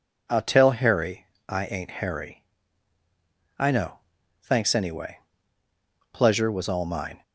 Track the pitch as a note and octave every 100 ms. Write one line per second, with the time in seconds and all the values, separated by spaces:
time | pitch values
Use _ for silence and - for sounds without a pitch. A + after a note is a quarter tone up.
0 | _ _ - A#2 - C#3 C3+ A#2+ B2 F#2
1 | E2 F#2 _ _ - F#2 G2+ F#2+ F2 -
2 | F#2+ D2+ D2+ - _ _ _ _ _ _
3 | _ _ _ _ _ - C#3 B2 E2+ -
4 | _ _ _ _ - B2 G#2 A2+ F#2 D#2+
5 | E2 - _ _ _ _ _ _ _ _
6 | _ - A#2+ G#2+ A2+ G2 F2+ F2+ E2+ E2
7 | D2 - _